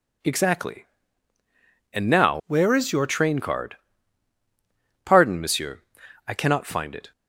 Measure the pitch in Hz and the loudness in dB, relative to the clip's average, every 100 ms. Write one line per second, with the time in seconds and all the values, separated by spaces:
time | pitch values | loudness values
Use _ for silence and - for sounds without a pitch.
0 | _ _ 156 135 190 175 - - _ _ | _ _ -4 0 -2 -2 -6 -12 _ _
1 | _ _ _ _ _ _ _ _ _ 104 | _ _ _ _ _ _ _ _ _ -4
2 | 101 170 107 76 _ 151 190 262 254 143 | 2 4 4 2 _ 0 2 0 0 -2
3 | 139 - 156 147 92 65 62 - _ _ | -2 0 0 -2 -4 -6 -6 -16 _ _
4 | _ _ _ _ _ _ _ _ _ _ | _ _ _ _ _ _ _ _ _ _
5 | - 190 139 87 80 - 73 67 _ _ | 4 6 6 0 -4 -4 -6 -12 _ _
6 | - - - - 143 147 - - 76 71 | -20 -16 -10 -4 -2 -2 -2 -6 -6 -12
7 | - _ | -18 _